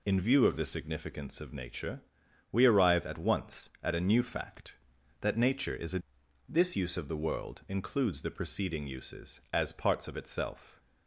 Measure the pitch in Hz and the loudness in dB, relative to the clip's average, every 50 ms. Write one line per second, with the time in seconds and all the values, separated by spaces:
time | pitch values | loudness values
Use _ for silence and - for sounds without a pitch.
0 | _ 104 98 92 90 110 131 143 120 92 71 71 78 - - 82 71 76 80 78 | _ 2 2 2 4 4 4 6 6 4 4 2 2 2 0 0 0 -4 -6 -4
1 | - 80 - 78 71 67 - - - 65 73 69 62 58 - - - 87 117 143 | -4 -8 -8 -6 -8 -6 -8 -8 -8 -8 -8 -8 -8 -8 -8 -6 -6 -6 -6 -8
2 | - _ _ _ _ _ _ _ _ _ - 113 127 123 110 98 92 87 87 87 | -12 _ _ _ _ _ _ _ _ _ 4 6 6 8 8 8 6 6 6 4
3 | - - 78 80 85 107 104 73 65 - - - - - _ _ - 82 82 85 | 2 -2 -8 -2 2 2 2 2 0 -8 -10 -10 -10 -12 _ _ -4 -2 -2 0
4 | 87 95 107 120 120 - - - - - - - - - - _ _ _ _ _ | 2 2 2 2 2 0 -6 -8 -8 -8 -12 -18 -20 -20 -20 _ _ _ _ _
5 | _ _ _ _ - 107 - 110 120 131 131 135 - - 65 - - 80 90 92 | _ _ _ _ -4 -2 0 2 2 2 0 0 -4 -4 -4 -4 -4 -2 -2 -4
6 | - _ _ _ _ _ _ _ _ - 151 165 180 170 - 101 90 80 - 92 | -4 _ _ _ _ _ _ _ _ -2 2 2 4 4 2 2 0 0 -2 -4
7 | 76 71 82 76 78 80 69 58 52 52 64 - - - 95 95 92 - - 139 | -2 -4 -4 -2 0 -2 -2 -2 -6 -8 -12 -14 -8 -4 -4 -4 -4 -2 0 0
8 | 135 104 80 - - 82 - - 90 - - - 98 90 80 73 73 69 65 64 | 2 2 0 -2 -6 -6 -4 -2 -4 -2 0 -2 -2 -2 -2 -4 -4 -6 -8 -8
9 | - - - 50 - - - - _ _ - 85 80 - - - - 104 92 - | -8 -10 -12 -10 -12 -12 -14 -14 _ _ 0 0 0 0 -2 0 0 0 2 2
10 | - - 69 73 - - - - 71 53 - - - - - _ _ _ _ _ | -2 -6 -6 -6 -6 -4 -2 -2 -2 -4 -6 -12 -18 -20 -20 _ _ _ _ _
11 | _ | _